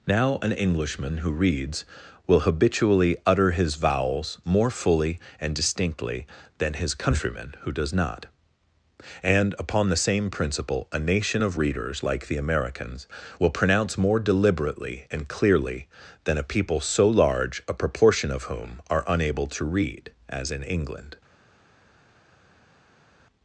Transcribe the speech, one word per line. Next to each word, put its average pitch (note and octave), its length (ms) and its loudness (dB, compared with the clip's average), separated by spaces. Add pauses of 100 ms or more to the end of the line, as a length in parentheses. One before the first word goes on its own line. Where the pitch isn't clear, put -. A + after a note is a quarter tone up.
Now, B2 340 2
an G#2+ 100 0
Englishman D#2+ 680 -2
who E2+ 120 -2
reads D2+ 540 0 (400)
will F2 160 6
habitually F#2 840 4
utter F#2+ 260 4
his E2 240 0
vowels C#2+ 680 -2
more G#2 280 2
fully E2 480 0 (200)
and D#2 160 -4
distinctly C#2+ 720 -4 (320)
than D#2 160 -2
his E2 220 -4
countryman B1 680 -4
who E2+ 100 -6
does D2+ 220 -4
not; D#2+ 320 -2 (960)
and, G2+ 380 2
upon G#2 300 2
the F#2 60 2
same G2+ 360 0
principle, C#2 600 -4
a - 60 -4
nation G2+ 460 0
of F#2 180 0
readers, C#2 460 -2
like C#2 240 -2
the D2 100 -2
Americans, C2 720 -4 (320)
will E2+ 120 4
pronounce G2 460 2
more G2+ 220 4
deliberately D#2 920 2
and D2+ 180 -6
clearly C2+ 580 2 (380)
than D#2 120 0
a C#2+ 140 -6
people E2+ 300 0
so - 260 4
large C2+ 640 2
a - 40 -6
proportion F#2 580 2
of C2 200 -6
whom A#1+ 380 -10
are D#2 180 0
unable D2+ 400 0
to - 160 -8
read, D#2 480 -4 (180)
as C2+ 220 -8
in C#2+ 140 -8
England. C#2+ 500 -6 (2250)